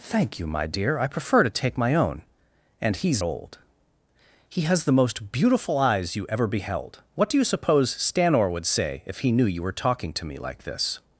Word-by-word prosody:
"Thank 220 Hz, -, -2 dB
you, 85 Hz, -, -6 dB
my 75 Hz, 0 st, -3 dB
dear, 100 Hz, -, -1 dB
I -, -, 0 dB
prefer 165 Hz, -, +3 dB
to -, -, 0 dB
take 130 Hz, -2 st, -2 dB
my 120 Hz, +2 st, +2 dB
own; 165 Hz, -1 st, +1 dB, 0.6 s
and -, -, 0 dB
he's 145 Hz, -, 0 dB
old. 85 Hz, -, -7 dB, 0.9 s
He 180 Hz, -, -4 dB
has 175 Hz, +1 st, +2 dB
the 130 Hz, -2 st, +5 dB
most 110 Hz, -4 st, -1 dB
beautiful 235 Hz, -, +2 dB
eyes 100 Hz, -10 st, +1 dB
you 100 Hz, -3 st, -5 dB
ever 115 Hz, +2 st, 0 dB
beheld. 100 Hz, -2 st, -5 dB
What 205 Hz, +6 st, +1 dB
do 285 Hz, -, +4 dB
you 260 Hz, -, +4 dB
suppose 150 Hz, -, +2 dB
Stanor 165 Hz, -, +3 dB
would 85 Hz, -1 st, -5 dB
say -, -, 0 dB
if -, -, -9 dB
he 130 Hz, -4 st, +2 dB
knew 120 Hz, -5 st, +3 dB
you 85 Hz, 0 st, -6 dB
were 95 Hz, +7 st, -4 dB
talking 105 Hz, -11 st, -1 dB
to -, -, -5 dB
me 70 Hz, -3 st, -9 dB
like -, -, -10 dB
this?" -, -, -3 dB
125 Hz, 210 wpm, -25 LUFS, -, 0.9 s, the